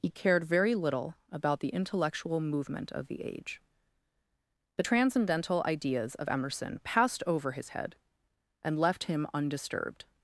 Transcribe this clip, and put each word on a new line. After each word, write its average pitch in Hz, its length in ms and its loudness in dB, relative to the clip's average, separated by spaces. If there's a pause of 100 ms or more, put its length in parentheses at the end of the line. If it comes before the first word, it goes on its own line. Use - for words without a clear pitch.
He 180 80 0
cared 180 340 4
very 180 300 4
little 156 420 0 (160)
about 147 300 0
the 139 100 -2
intellectual 170 680 0
movement 147 540 -2
of - 140 -6
the - 140 -8
age. - 400 -8 (1160)
The 190 60 0
transcendental 190 840 4
ideas 131 500 0
of - 140 -4
Emerson - 560 -4
passed - 460 2
over 143 240 0
his - 160 -8
head - 260 -6 (680)
and 156 140 0
left 165 280 2
him 151 280 -2
undisturbed. 143 720 -4 (180)